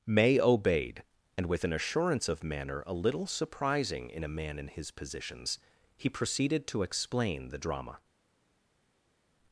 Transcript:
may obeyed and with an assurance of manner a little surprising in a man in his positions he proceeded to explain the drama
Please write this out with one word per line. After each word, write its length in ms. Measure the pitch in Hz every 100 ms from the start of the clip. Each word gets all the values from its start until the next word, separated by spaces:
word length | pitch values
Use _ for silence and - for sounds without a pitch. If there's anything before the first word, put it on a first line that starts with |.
may 340 | - 107 117 135
obeyed 640 | 120 120 98 80 62 - - _ _ -
and 100 | 85
with 160 | 85
an 100 | 90
assurance 540 | 78 - 156 175 139 -
of 160 | 80
manner 400 | 80 73 69 69
a 80 | -
little 320 | 87 104 147
surprising 840 | 190 - 160 - 139 143 120 71 58
in 140 | 82
a 40 | 78
man 320 | 78 78 73
in 80 | 73
his 240 | - 76
positions 680 | - 71 71 - 62 60 - _ _ _ _
he 120 | 127
proceeded 580 | - 117 - 139 151 -
to 160 | 110
explain 680 | 90 - - 123 113 71 64
the 80 | 69
drama 420 | 82 69 60 - _ _ _ _ _ _ _ _ _ _ _ _ _ _ _